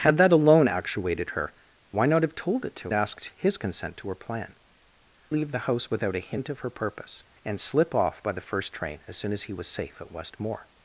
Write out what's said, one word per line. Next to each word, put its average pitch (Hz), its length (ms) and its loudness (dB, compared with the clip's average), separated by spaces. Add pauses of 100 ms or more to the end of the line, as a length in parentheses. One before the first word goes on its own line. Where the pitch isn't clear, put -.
Had 156 160 4
that 185 140 6
alone 156 360 8
actuated 90 640 -2
her, 76 220 -6 (380)
why 107 160 2
not 160 160 4
have 156 100 -4
told 240 320 -2
it - 120 -8
to - 160 -10
asked - 420 -2
his 202 220 0
consent 85 400 -4
to - 100 -10
her 92 80 -4
plan? - 400 -10 (720)
Leave 151 240 0
the 127 180 0
house 120 180 0
without 101 280 0
a - 20 0
hint - 300 -6
of 139 100 -6
her 123 100 -6
purpose, - 540 -6 (220)
and 101 160 -4
slip 160 340 2
off 92 300 2
by 104 80 -2
the 90 100 -6
first - 320 -4
train 78 240 -8 (100)
as - 100 -6
soon 104 160 -2
as 104 100 -2
he 104 100 -8
was 87 140 -6
safe - 340 -6
at 82 100 -14
Westmore? 104 560 -8 (180)